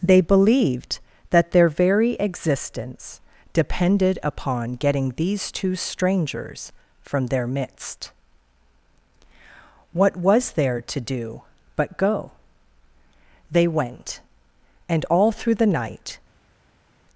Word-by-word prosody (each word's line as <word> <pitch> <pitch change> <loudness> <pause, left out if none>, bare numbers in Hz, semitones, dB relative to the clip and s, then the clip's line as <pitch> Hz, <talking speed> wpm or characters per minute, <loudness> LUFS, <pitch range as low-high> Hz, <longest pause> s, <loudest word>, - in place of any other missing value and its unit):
They 185 0 +7
believed 195 - +3 0.3
that 170 -1 +4
their 175 -2 +7
very 195 +9 +3
existence 150 - -4 0.3
depended 185 0 +2
upon 125 -4 -4
getting 135 0 0
these 190 +6 -2
two 185 -1 -2
strangers 185 -3 -3 0.3
from 135 -3 -2
their 125 -1 -1
midst. 130 +1 -7 1.8
What 190 +2 +3
was 200 +8 +3
there 130 -6 0
to 130 - -6
do 120 -3 -7 0.3
but - - -2
go? - - 0 1.2
They 170 0 +4
went, 150 -7 -4 0.7
and 165 -2 0
all 195 +7 +4
through 230 +1 -1
the 225 +1 +3
night 180 -7 -3
170 Hz, 100 wpm, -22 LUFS, 135-190 Hz, 1.8 s, They